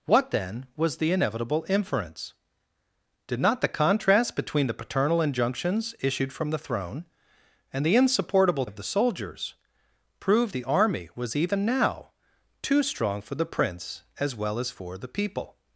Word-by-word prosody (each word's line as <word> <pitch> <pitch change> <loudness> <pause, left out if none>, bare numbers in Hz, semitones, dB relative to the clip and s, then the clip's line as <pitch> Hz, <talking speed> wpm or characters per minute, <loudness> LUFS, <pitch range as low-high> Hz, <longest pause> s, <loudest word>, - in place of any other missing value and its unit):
What, - - +5
then, 115 +8 -3
was 160 -3 0
the 160 +1 +1
inevitable 120 - 0
inference? 130 - -2 0.9
Did - - -3
not - - +3
the - - +4
contrast 195 +7 +3
between 145 -3 0
the 115 - -2
paternal 145 +8 +1
injunctions 155 - 0
issued 135 0 -1
from 160 0 -3
the 155 - 0
throne 130 - -5 0.7
and 135 +3 -2
the 170 +7 +5
insupportable 190 - +4
of 105 -4 -12
the 100 - -11
soldiers 235 +4 -1 0.7
prove 210 +1 +3
the 125 - -4
army 175 - +2
was 120 +1 -4
even 195 +6 +1
now 255 +4 +1 0.5
too 285 0 +4
strong 105 - -1
for 140 - -8
the 165 +3 0
prince 90 - -3 0.2
as 140 -3 -1
well 105 +1 -3
as 125 0 -2
for 90 -4 -10
the 125 +6 -10
people? 205 +8 -4
150 Hz, 155 wpm, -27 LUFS, 120-195 Hz, 0.9 s, What